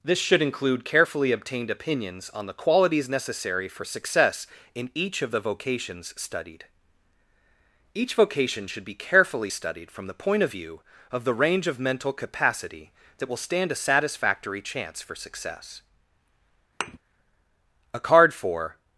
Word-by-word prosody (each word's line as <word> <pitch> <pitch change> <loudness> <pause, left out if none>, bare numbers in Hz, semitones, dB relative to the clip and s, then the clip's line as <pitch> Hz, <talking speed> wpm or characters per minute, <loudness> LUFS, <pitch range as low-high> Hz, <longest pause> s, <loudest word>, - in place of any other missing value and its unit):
This 180 +4 +2
should 180 -3 +5
include 135 -4 0
carefully 150 -4 +4
obtained 120 -2 -4
opinions 100 - -5
on 105 -1 -9
the 95 - -11
qualities 160 -5 +3
necessary 95 -8 -3
for - - -12
success - - +2 0.3
in 120 +1 -8
each 185 +4 -2
of - - -3
the - - 0
vocations 120 - -5
studied. 80 - -9 1.3
Each 245 +5 -3
vocation 135 - +2
should 95 +2 -9
be 105 - -11
carefully 180 - +4
studied - - -7
from 100 -1 -13
the 95 - -13
point 200 0 +2
of - - 0
view 80 -5 -12 0.3
of 125 -1 -5
the 130 - +2
range 170 +8 +2
of 150 -7 -2
mental; 130 +1 -2
capacity 80 -10 -2 0.2
that 135 - -6
will 120 - -5
stand 180 +1 -1
a - - -3
satisfactory 100 -8 +1
chance - - -7
for - - -12
success. - - -11 2.1
A - - -6
card 165 +1 +8
for 80 -2 -5
130 Hz, 145 wpm, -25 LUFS, 100-160 Hz, 2.1 s, card